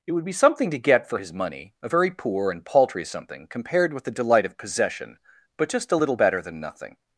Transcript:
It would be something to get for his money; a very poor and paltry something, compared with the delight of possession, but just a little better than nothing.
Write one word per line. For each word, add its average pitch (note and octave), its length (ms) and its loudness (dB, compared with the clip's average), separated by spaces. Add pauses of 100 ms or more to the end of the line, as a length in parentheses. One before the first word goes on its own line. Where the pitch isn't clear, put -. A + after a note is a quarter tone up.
It E3 60 -4
would E3 120 -2
be F#3+ 60 -6
something C4+ 400 2
to C#3+ 80 -4
get B2 280 4
for A2 120 -4
his F#2 120 -10
money; E2+ 520 -8
a A#2 60 -8
very F3 220 2
poor G2 440 -2
and E2+ 120 -12
paltry B2+ 380 4
something, D2+ 440 -12
compared E3 460 -2
with C3+ 120 -10
the B2 80 -6
delight A#2 320 4
of F2+ 120 -8
possession, F#2 640 -4 (380)
but D#3 100 -2
just - 240 -6
a F3 60 2
little D3 220 0
better F#2+ 280 2
than E2 180 -12
nothing. - 380 -12 (200)